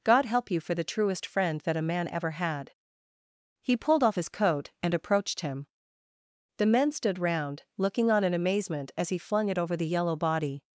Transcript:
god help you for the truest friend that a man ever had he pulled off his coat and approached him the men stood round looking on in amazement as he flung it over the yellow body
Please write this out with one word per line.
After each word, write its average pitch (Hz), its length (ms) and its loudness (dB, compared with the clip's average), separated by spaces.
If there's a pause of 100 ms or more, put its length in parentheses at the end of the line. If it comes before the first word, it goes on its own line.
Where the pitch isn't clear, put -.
god 254 220 4
help 240 240 -2
you 170 100 0
for 175 140 -4
the 165 100 -2
truest 196 440 -2
friend 170 340 -2
that 160 160 -2
a 160 40 0
man 170 260 -2
ever 165 240 -4
had 156 400 -6 (880)
he 247 160 0
pulled 302 260 2
off 220 120 2
his 170 160 -4
coat 160 400 0 (120)
and 170 120 0
approached - 480 -2
him 139 260 -6 (880)
the 208 100 2
men 269 260 4
stood 185 260 -2
round 160 440 -2 (140)
looking 214 320 2
on 214 140 4
in 180 100 2
amazement 175 640 -2
as 180 120 -2
he 180 100 -2
flung 208 300 -2
it 185 100 -2
over 175 160 -2
the 165 120 -2
yellow 170 280 0
body 156 460 -2 (160)